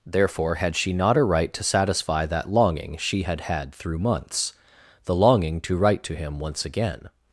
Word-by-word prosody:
Therefore, 90 Hz, -4 st, +1 dB
had 85 Hz, -2 st, -2 dB
she 95 Hz, +4 st, 0 dB
not 90 Hz, +1 st, +3 dB
a -, -, +6 dB
right -, -, +1 dB
to -, -, -6 dB
satisfy 90 Hz, -5 st, +1 dB
that 80 Hz, +2 st, -4 dB
longing 100 Hz, -8 st, +2 dB
she 100 Hz, -1 st, -1 dB
had 85 Hz, -4 st, -4 dB
had 75 Hz, -6 st, -5 dB
through 80 Hz, -1 st, -7 dB
months, 115 Hz, +4 st, -1 dB, 0.5 s
the 90 Hz, -, -1 dB
longing 90 Hz, -6 st, +4 dB
to 90 Hz, +1 st, -2 dB
write 105 Hz, +1 st, +3 dB
to 80 Hz, -, -6 dB
him 75 Hz, -3 st, -8 dB
once 75 Hz, -1 st, -5 dB
again. -, -, -4 dB
85 Hz, 190 wpm, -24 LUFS, 80-95 Hz, 0.5 s, a